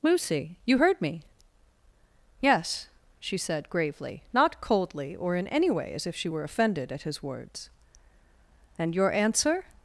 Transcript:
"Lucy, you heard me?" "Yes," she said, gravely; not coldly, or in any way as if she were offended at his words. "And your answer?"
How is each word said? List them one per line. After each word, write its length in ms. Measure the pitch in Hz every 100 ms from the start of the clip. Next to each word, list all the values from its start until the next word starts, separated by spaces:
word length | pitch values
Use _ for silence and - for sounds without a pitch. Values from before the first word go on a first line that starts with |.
"Lucy, 540 | 311 359 - 151 156 175
you 140 | - 262
heard 240 | 339 370
me?" 240 | 156 165 - _ _ _ _ _ _ _ _ _ _ _
"Yes," 480 | 277 208 170 - - _ _ _
she 180 | - 190
said, 320 | - 156 -
gravely; 540 | 175 156 - 131 - -
not 280 | 247 320 -
coldly, 540 | - 208 180 147 139
or 200 | - 180
in 120 | 180 185
any 240 | 294 359
way 220 | 180 -
as 120 | 151
if 100 | 175
she 140 | - 175
were 160 | 156
offended 480 | 147 - 220 165 127
at 120 | 139
his 180 | 156 147
words. 480 | 143 120 123 - - _ _ - _ _ _ _ _ _ _ -
"And 160 | 165
your 180 | 170 196
answer?" 540 | - 214 214 302 349 - -